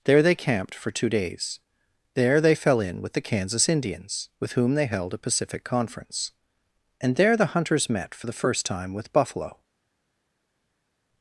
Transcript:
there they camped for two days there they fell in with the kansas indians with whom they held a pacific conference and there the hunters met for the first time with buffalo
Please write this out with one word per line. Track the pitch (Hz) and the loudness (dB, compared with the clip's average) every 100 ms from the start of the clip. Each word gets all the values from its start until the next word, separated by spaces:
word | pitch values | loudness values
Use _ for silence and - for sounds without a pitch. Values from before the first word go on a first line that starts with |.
there | - 143 | 6 6
they | 160 | 6
camped | 175 - 107 92 | 2 0 -2 -2
for | - 113 | -8 -8
two | - 117 | -2 0
days | 110 87 - - - _ _ _ _ _ | 0 -2 -6 -12 -12 _ _ _ _ _
there | - 123 151 | 0 4 4
they | 160 | 4
fell | 156 156 123 | 4 4 2
in | 95 101 | 0 -4
with | 98 | -6
the | 151 | -6
kansas | - 107 95 113 - | -2 -2 -2 0 2
indians | 160 113 85 95 - - _ | 2 0 -6 -8 -10 -12 _
with | 110 | -4
whom | - 120 | 0 2
they | 147 135 | 2 0
held | 101 90 | -2 -4
a | 104 | -6
pacific | 127 - 110 - | -4 -4 -4 -8
conference | - 123 113 - - - - _ _ _ _ _ _ _ | -4 -2 -2 -8 -12 -8 -8 _ _ _ _ _ _ _
and | 127 | -2
there | 127 202 | 4 4
the | 226 180 | 4 2
hunters | 175 160 151 - | 0 0 0 0
met | 107 82 | -2 -4
for | - 117 | -10 -10
the | |
first | - 135 107 - | -2 -2 -2 -4
time | 95 92 | -6 -6
with | 98 - | -8 0
buffalo | 151 127 92 78 - _ _ _ _ _ _ _ _ _ _ _ _ _ _ _ _ | 0 0 -4 -10 -12 _ _ _ _ _ _ _ _ _ _ _ _ _ _ _ _